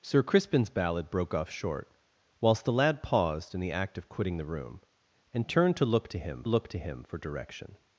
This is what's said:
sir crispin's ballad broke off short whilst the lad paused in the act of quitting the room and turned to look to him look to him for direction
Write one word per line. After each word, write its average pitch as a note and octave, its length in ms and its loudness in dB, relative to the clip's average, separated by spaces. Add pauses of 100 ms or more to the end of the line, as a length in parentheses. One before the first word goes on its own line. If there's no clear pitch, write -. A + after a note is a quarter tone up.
sir C#3 200 4
crispin's D3+ 460 4
ballad E2+ 400 0
broke F2+ 240 0
off D#2+ 160 -2
short - 420 -6 (480)
whilst A2+ 260 4
the B2 80 2
lad C#3+ 300 2
paused E2 500 0
in F#2 80 -4
the F2+ 100 -4
act F#2+ 260 -4
of F2 120 -12
quitting F#2 280 -2
the D#2+ 80 -6
room D2 360 -8 (500)
and A#2 160 -4
turned F3 300 2
to D3 80 2
look A2+ 240 2
to F2+ 100 -6
him D2 260 -8
look A2+ 240 2
to - 100 -6
him D2 240 -8
for E2 160 -12
direction D2 600 -10 (200)